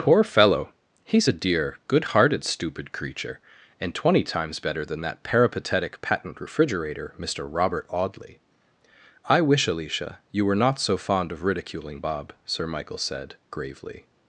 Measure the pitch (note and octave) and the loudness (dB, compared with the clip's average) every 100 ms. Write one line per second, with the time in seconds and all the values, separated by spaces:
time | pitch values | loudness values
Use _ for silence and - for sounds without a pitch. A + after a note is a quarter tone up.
0 | - F#3 G#3+ - G#2 D2 - _ _ _ | 6 4 6 6 6 6 -2 _ _ _
1 | - A3 E3+ F2 F#2+ E2 C#2 - - C#3+ | 2 2 4 0 0 2 0 -6 0 0
2 | E3+ A2 B2+ D3 - - E2 - C#2 - | 4 4 6 4 -4 -6 -6 -8 -12 -8
3 | C2+ - A#1+ - _ - - _ F#2 - | -8 -8 -10 -12 _ -20 -20 _ -6 0
4 | E2+ F3 - E2+ D#2+ D#2+ D2+ D2+ D2 D#2 | 4 4 2 -4 -4 -4 -4 -4 -4 -4
5 | E2 - - A#2+ A#2+ - - F#2+ F2 - | -6 -8 0 4 4 2 -2 -2 -2 -8
6 | - A2 F2+ - F2 - D#3 F#2 D#2 D2 | -2 -2 -2 -12 -6 2 2 2 -4 -6
7 | D2+ - E2+ - C#2+ D#2+ F2+ E2+ - F2 | -10 -8 -8 -6 -6 0 0 0 -4 -2
8 | G2 - E2+ - _ _ _ _ _ _ | -2 -4 -20 -20 _ _ _ _ _ _
9 | - _ - D3 D3+ C#3 - E2 D2+ - | -20 _ 2 4 4 2 2 -2 -4 -6
10 | C#2+ - _ G2+ G2+ G2 B2 C3+ - F#2 | -8 -12 _ 0 2 4 2 2 -2 -2
11 | - G2 E2+ D#2+ F2+ F2 - E2 D2+ D2 | 2 0 0 -2 -2 -2 -6 -10 -10 -8
12 | D#2 D2+ C#2 - - - E2 D#2 - - | -6 -6 -8 -18 -10 -6 -4 -6 -8 -8
13 | - C2+ C2+ - _ D#2 C#2 C2+ - - | -6 -8 -10 -16 _ -10 -10 -10 -14 -16
14 | _ _ | _ _